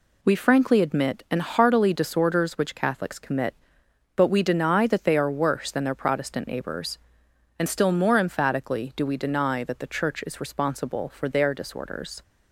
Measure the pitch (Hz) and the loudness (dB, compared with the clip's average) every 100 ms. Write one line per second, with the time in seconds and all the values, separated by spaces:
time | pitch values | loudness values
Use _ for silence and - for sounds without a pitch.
0 | _ _ - 196 - 262 254 226 160 147 | _ _ 0 2 6 4 6 2 4 2
1 | 135 - - 170 165 - 240 233 202 170 | 0 -2 -4 -4 0 4 4 6 2 0
2 | 156 165 165 170 165 - 147 - 135 135 | -2 0 0 0 -2 -4 -6 -2 -4 -4
3 | - - - 135 120 _ _ _ _ _ | -10 -12 -6 -4 -4 _ _ _ _ _
4 | _ - 180 202 180 170 160 185 226 202 | _ 2 4 4 2 2 2 2 2 2
5 | - 151 143 139 160 - - 139 139 135 | 2 2 2 0 0 0 -6 -4 -4 -2
6 | - 135 - 127 - 123 104 80 - - | -2 -2 -4 -8 -6 -8 -6 -8 -10 -12
7 | _ _ _ _ _ - 170 - 190 180 | _ _ _ _ _ -6 -6 0 2 2
8 | 190 233 180 - 139 135 - 127 131 - | 4 2 2 0 0 0 -2 -6 -4 -4
9 | 139 135 139 143 139 127 123 123 143 - | -4 -2 -2 0 0 -2 -4 -8 -8 -4
10 | 160 - - - - - 143 135 127 - | -4 -4 -12 -10 -10 -4 -4 -2 -6 -6
11 | - - 143 143 143 135 - - - - | -6 -6 -2 2 0 -2 -10 -10 -10 -10
12 | - - _ _ _ | -10 -14 _ _ _